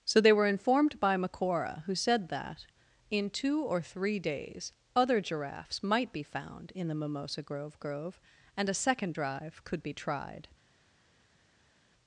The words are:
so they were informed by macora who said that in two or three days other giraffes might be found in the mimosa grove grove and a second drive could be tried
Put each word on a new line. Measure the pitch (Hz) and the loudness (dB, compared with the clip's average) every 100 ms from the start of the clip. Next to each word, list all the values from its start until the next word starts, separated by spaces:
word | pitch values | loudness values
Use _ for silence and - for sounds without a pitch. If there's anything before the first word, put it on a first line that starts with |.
so | - 220 | 6 8
they | 214 | 8
were | 208 208 | 8 6
informed | 196 - 269 294 - | 2 4 4 4 4
by | 196 | 2
macora | 190 185 - 185 170 120 - | 2 0 -2 0 0 -2 -6
who | 165 | -4
said | 185 - 240 170 | -2 2 0 0
that | 139 131 - - _ _ _ _ | -6 -8 -12 -18 _ _ _ _
in | 208 202 | -4 -2
two | - 277 302 | -2 0 0
or | 285 180 | 0 -2
three | - 185 196 208 | -2 -4 -2 0
days | 165 143 - - - _ _ | -2 -4 -8 -12 -14 _ _
other | 247 247 233 | 2 4 2
giraffes | - 156 139 - - - | 2 -4 -6 -8 -8 -6
might | 196 220 247 | 0 0 0
be | 156 | -6
found | 147 139 151 143 165 | -6 -8 -8 -14 -12
in | 185 170 | -6 -4
the | |
mimosa | 156 151 143 143 - | -2 -4 -4 -6 -8
grove | 143 143 147 - | -8 -8 -8 -10
grove | 151 143 165 - _ - - - | -8 -6 -8 -12 _ -20 -12 -2
and | 196 | -2
a | |
second | 190 269 254 190 | 2 0 0 -2
drive | 160 139 135 156 - | -2 -4 -4 -10 -14
could | - 143 | -8 -6
be | 147 | -6
tried | 143 - 143 - - - - _ _ _ _ _ _ _ _ _ _ _ _ _ _ | -6 -4 -4 -6 -12 -16 -20 _ _ _ _ _ _ _ _ _ _ _ _ _ _